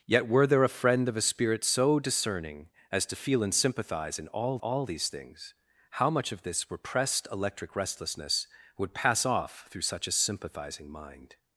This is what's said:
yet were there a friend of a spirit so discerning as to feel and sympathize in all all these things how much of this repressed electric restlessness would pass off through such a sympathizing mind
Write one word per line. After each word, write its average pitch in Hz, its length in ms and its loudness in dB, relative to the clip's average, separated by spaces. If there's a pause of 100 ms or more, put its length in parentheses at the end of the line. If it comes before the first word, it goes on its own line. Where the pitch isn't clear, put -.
yet 120 220 4
were 131 200 6
there 135 160 6
a 127 60 6
friend 127 380 4
of 117 80 -2
a 110 60 0
spirit 113 420 2
so 143 360 4
discerning 85 680 -4 (220)
as 95 140 0
to - 100 -6
feel 131 280 0
and 98 100 0
sympathize 82 680 -2
in 80 100 -10
all 123 300 -2
all 135 260 -2
these 82 240 -4
things - 460 -12 (380)
how 135 180 2
much 151 220 -2
of 101 120 -10
this - 260 -4
repressed - 640 -2
electric - 420 -4
restlessness - 720 -4 (320)
would 95 160 -4
pass - 320 2
off 101 420 0
through 92 140 -8
such - 240 -4
a - 60 -4
sympathizing 76 760 -4
mind 71 460 -16 (200)